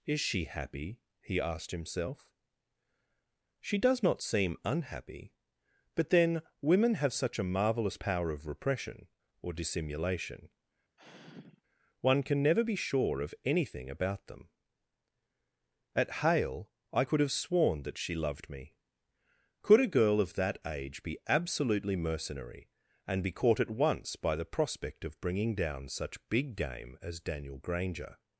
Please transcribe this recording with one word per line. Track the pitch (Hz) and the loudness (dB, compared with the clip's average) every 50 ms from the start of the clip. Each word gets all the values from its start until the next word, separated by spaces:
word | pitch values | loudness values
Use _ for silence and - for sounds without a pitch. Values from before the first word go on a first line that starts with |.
| _ | _
"Is | - 147 147 | -2 -2 -2
she | - - - 95 76 | 0 0 0 0 -2
happy?" | - - 78 69 - - 69 76 90 120 _ _ _ _ _ | -2 -4 -6 -6 -4 -6 -6 -6 -6 -8 _ _ _ _ _
he | _ - 95 87 | _ -2 -2 0
asked | 71 82 82 82 - - | 0 -2 -4 -6 -6 -8
himself. | 95 85 80 - - 92 85 - - - _ _ _ _ _ _ _ _ _ _ _ _ _ _ _ _ _ _ _ _ _ _ _ _ _ _ _ _ | -6 -6 -6 -6 -4 -4 -4 -4 -6 -10 _ _ _ _ _ _ _ _ _ _ _ _ _ _ _ _ _ _ _ _ _ _ _ _ _ _ _ _
"She | - - 208 | -6 -4 -2
does | 202 202 254 262 247 | 2 4 2 4 4
not | - 170 123 - | 2 2 2 0
seem | - - - 104 98 87 82 - - | -2 0 2 2 2 2 0 -2 -2
unhappy; | 95 127 170 143 - - 65 - - - 73 - - _ _ _ _ _ _ _ _ _ _ _ _ _ | -2 -2 -2 -2 -6 -10 -10 -10 -10 -14 -14 -14 -16 _ _ _ _ _ _ _ _ _ _ _ _ _
but | - 160 - | -2 2 4
then | 185 175 170 165 165 160 - _ _ _ | 6 6 6 4 2 -2 -4 _ _ _
women | - 147 175 202 226 240 226 | 4 4 6 6 6 4 4
have | 135 147 131 - | 2 0 0 0
such | - 135 123 - | 0 -2 -2 0
a | - 98 90 | 0 0 2
marvellous | 90 95 104 110 113 117 110 98 - | 2 2 2 2 2 2 0 -2 -2
power | - - 107 92 87 87 82 | -2 -2 -2 0 0 0 0
of | 76 71 76 | -2 -2 -4
repression, | 76 73 _ - 139 135 - - - - - - _ _ _ _ _ _ _ | -8 -8 _ 0 0 0 0 -4 -10 -12 -12 -18 _ _ _ _ _ _ _
or | - 87 82 | -8 -6 -4
dissimulation, | 85 82 - - 87 78 76 73 76 82 92 92 87 - - - - 82 - _ _ _ _ _ _ _ _ _ _ - - - - - - - - - - - _ _ _ _ _ _ _ _ _ | -4 -4 -2 -2 -4 -2 -2 -2 -2 0 0 0 -2 -4 -8 -10 -14 -16 -20 _ _ _ _ _ _ _ _ _ _ -20 -20 -20 -20 -20 -18 -18 -18 -18 -18 -20 _ _ _ _ _ _ _ _ _
one | - 131 131 143 | 2 4 4 4
can | 139 - 143 143 139 | 2 2 0 2 4
never | 147 170 214 | 4 4 4
be | 233 220 214 | 2 0 -2
sure | 175 - - - 135 120 82 71 67 | -4 -2 0 2 2 2 2 2 0
of | 73 78 - _ _ | -2 -4 -6 _ _
anything | 127 147 180 143 - - - 64 65 | 0 0 0 0 -2 -6 -10 -8 -8
about | 65 - 92 95 98 - _ | -4 -2 -2 -2 -2 -6 _
them. | - 50 55 - _ _ _ _ _ _ _ _ _ _ _ _ _ _ _ _ _ _ _ _ _ _ _ _ _ _ _ _ _ _ | -16 -16 -16 -18 _ _ _ _ _ _ _ _ _ _ _ _ _ _ _ _ _ _ _ _ _ _ _ _ _ _ _ _ _ _
At | 131 123 - - - 143 | 0 0 0 -2 0 2
Hale | 160 175 151 90 67 65 73 101 _ _ _ _ _ | 2 4 4 2 0 -2 -6 -10 _ _ _ _ _
I | - 113 135 | 0 0 2
could | - 156 151 | 2 4 2
have | 147 139 | 2 2
sworn | - - - - 180 180 160 110 82 73 69 | 0 -6 -4 0 2 4 4 4 2 0 -4
that | 73 - | -6 -6
she | - - - 85 | -6 -6 -4 -2
loved | 82 78 73 73 - - - | -2 -2 -2 -4 -6 -10 -12
me. | 73 67 65 - _ _ _ _ _ _ _ _ _ _ _ _ _ _ _ _ _ _ | -12 -12 -12 -14 _ _ _ _ _ _ _ _ _ _ _ _ _ _ _ _ _ _
Could | - - 208 233 | 8 8 8 8
a | 269 | 8
girl | 202 - 131 110 107 107 107 | 4 4 4 6 6 6 4
of | 98 87 - | 2 2 0
that | - 92 98 - - - | 0 0 0 -2 -4 -8
age | 80 78 71 67 67 69 - - | -6 -6 -4 -6 -8 -10 -8 -8
be | 87 78 - _ | -8 -8 -6 _
absolutely | - 120 160 175 170 - - 151 120 107 101 - 101 98 | 0 0 0 0 -2 -2 -2 2 2 2 2 2 0 0
mercenary, | 90 82 80 80 78 - - 76 67 62 60 - - - _ _ _ _ _ _ _ _ | 0 0 -2 -2 -4 -4 -8 -8 -8 -8 -10 -12 -16 -20 _ _ _ _ _ _ _ _
and | - 98 95 87 | -2 -2 0 0
be | 92 - | -2 -2
caught | - - 120 110 107 | 4 4 4 6 4
at | 117 - | 2 -2
once | 113 113 143 160 104 69 - - - | 0 0 0 0 0 -2 -6 -10 -10
by | - - 82 78 | -2 -2 0 0
the | 78 82 | 0 -4
prospect | _ - - 156 - - - - 76 - _ - | _ -2 -2 -2 -2 -2 -8 -8 -8 -8 _ -10
of | 78 - _ | -10 -8 _
bringing | - 90 92 98 107 117 107 | -4 -2 -2 0 0 0 0
down | 92 85 78 71 67 69 65 | 0 -2 -2 -4 -6 -8 -10
such | - - 80 - - - _ _ | -8 -8 -8 -8 -8 -14 _ _
big | 107 123 147 139 107 | -2 -2 0 -2 -4
game | 87 80 65 62 57 57 60 65 - | -4 -4 -4 -4 -10 -12 -14 -14 -10
as | - 87 85 85 | -10 -10 -10 -6
Daniel | _ - 78 73 71 69 69 | _ -6 -6 -6 -6 -10 -10
Granger? | 67 - - 87 87 95 92 82 78 69 - - _ _ _ _ | -10 -6 -4 -2 -2 -2 -2 -4 -6 -8 -12 -14 _ _ _ _